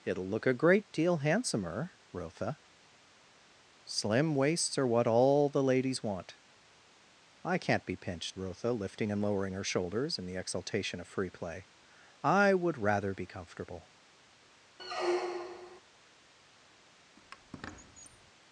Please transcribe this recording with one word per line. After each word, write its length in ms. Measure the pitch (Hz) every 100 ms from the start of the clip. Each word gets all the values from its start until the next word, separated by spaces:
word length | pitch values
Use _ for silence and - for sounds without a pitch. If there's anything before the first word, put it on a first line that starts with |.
"It'll 240 | 113 90 95
look 200 | 107 131
a 60 |
great 380 | 127 160 196 -
deal 260 | - 170 170
handsomer, 800 | 143 190 - 120 87 92 170 - -
Rotha. 480 | 92 82 - 95 147 - - - - - - - - - - - -
Slim 500 | - - 104 113 160
waists 420 | 143 139 165 - -
are 100 | 131
what 200 | 117 120
all 420 | 113 135 143 143
the 140 | 143
ladies 380 | 135 131 131 127
want." 360 | 113 92 - - - - - - - - - - - -
"I 160 | 151 180
can't 260 | - 110
be 100 | -
pinched," 440 | 92 - 82 - 95
Rotha, 340 | 95 87 117
lifting 400 | 120 95 - 110
and 80 | 104
lowering 340 | 104 101 98
her 100 | 92
shoulders 540 | 95 104 90 104 151 165
in 80 | 90
the 100 | 92
exultation 640 | - 95 - 104 95 90
of 80 | 87
free 220 | - 92
play. 360 | - 90 90 - - - - - -
"I 320 | 139 185 202
would 240 | 190 175 135
rather 360 | 104 101 98
be 120 | 95 90
comfortable." 680 | - 90 - 87 90 - - - - - - - - - - 370 359 359 359 359 359 - - - - - - - - - - - - - - - - - - - - - - - - - - - - - - -